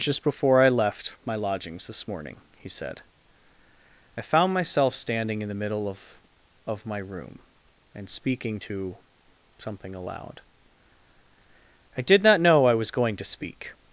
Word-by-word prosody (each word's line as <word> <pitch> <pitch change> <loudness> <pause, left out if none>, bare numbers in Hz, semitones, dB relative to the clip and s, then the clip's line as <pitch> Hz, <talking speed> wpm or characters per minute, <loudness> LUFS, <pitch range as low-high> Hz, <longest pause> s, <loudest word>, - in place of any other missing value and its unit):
"Just 145 -1 +2
before 140 -3 +3
I 130 0 +8
left 110 -5 -1 0.2
my 115 - -3
lodgings 95 -5 -5
this - - -4
morning," - - -10 0.2
he - - -15
said, - - -5 1.2
"I - - -6
found 175 +4 +3
myself 145 -8 +1
standing 110 -4 -2
in 105 - -7
the 100 0 -7
middle 105 0 -4
of 100 -1 -10 0.6
of 110 0 -7
my 105 -1 -6
room 95 -3 -11 0.6
and 100 -2 -14
speaking 120 -2 -3
to 95 -2 -8 0.6
Something 95 -3 -10
aloud. 90 -1 -12 1.6
I - - -2
did 195 +10 +6
not 215 -3 +8
know 165 -5 +7
I 120 -2 +6
was 110 -1 -1
going 120 -6 -1
to - - -7
speak. - - -6
110 Hz, 150 wpm, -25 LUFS, 100-135 Hz, 1.6 s, I